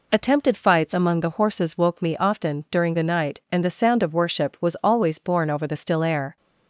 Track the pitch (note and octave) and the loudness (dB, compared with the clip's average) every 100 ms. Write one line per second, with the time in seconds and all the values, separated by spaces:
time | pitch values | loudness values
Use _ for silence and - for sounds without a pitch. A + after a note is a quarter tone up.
0 | _ G#3+ - C#4+ C4 G#3+ G#3 E3+ D#3 F#3 | _ -2 2 2 2 2 2 2 2 0
1 | F3 E3+ E3 D#3+ G#3+ - E3 - F3 - | 2 2 -2 0 -2 0 -4 0 0 0
2 | E3 D#3 F#3+ G#3+ E3 D3 - F3+ E3+ E3 | -4 0 -2 0 -4 -4 -2 0 0 0
3 | E3 E3+ D3 - _ F3+ F3+ - A#3 A3 | 0 0 -2 -6 _ -2 -2 0 2 2
4 | E3+ E3 E3+ - C#3+ _ E3+ D#3+ G3+ A#3 | 0 0 0 0 -2 _ -4 0 0 2
5 | F3 D#3 - F3 D#3 D3 D3+ D3+ - D#3+ | 0 -2 -2 0 0 -2 -4 -6 -2 -2
6 | E3 D3+ C3+ - _ _ | 0 -2 -4 -12 _ _